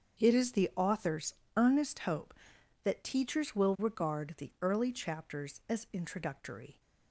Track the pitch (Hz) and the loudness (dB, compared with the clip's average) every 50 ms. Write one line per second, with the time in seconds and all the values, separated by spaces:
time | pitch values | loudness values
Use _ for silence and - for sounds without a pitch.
0 | _ _ _ - 220 233 233 247 254 247 - 202 185 - - - 180 196 220 - | _ _ _ 4 6 6 6 6 2 2 2 2 2 2 2 0 2 2 2 2
1 | - 175 156 156 - - - _ _ _ _ 214 240 254 269 294 294 - - - | 0 -2 -2 -2 -6 -8 -12 _ _ _ _ 4 4 6 6 4 2 0 -6 -6
2 | - 196 160 147 - - - - - - - - _ _ _ _ _ 202 - - | -2 -2 -2 -2 -4 -12 -20 -20 -20 -20 -20 -20 _ _ _ _ _ -4 -4 -2
3 | - - - 262 269 - - 311 302 - - 202 196 196 196 190 208 220 214 - | -8 -4 -2 -2 -2 0 -2 -4 -4 -2 0 2 2 2 2 0 -2 -2 -2 -2
4 | 175 156 151 151 151 147 160 - 143 127 _ _ 180 185 202 214 240 254 247 - | -2 -2 -2 -4 -6 -8 -10 -12 -12 -14 _ _ 0 0 2 2 0 -2 -4 -4
5 | - 180 156 160 - - - 143 143 143 - - _ - 226 220 - _ - 180 | -6 -6 -6 -6 -8 -10 -8 -8 -8 -10 -12 -16 _ -4 -4 -4 -4 _ -6 -6
6 | 170 - - 180 156 143 135 _ - - 117 101 123 139 - _ _ _ _ _ | -6 -6 -8 -6 -6 -6 -6 _ -12 -12 -12 -12 -14 -18 -20 _ _ _ _ _
7 | _ _ | _ _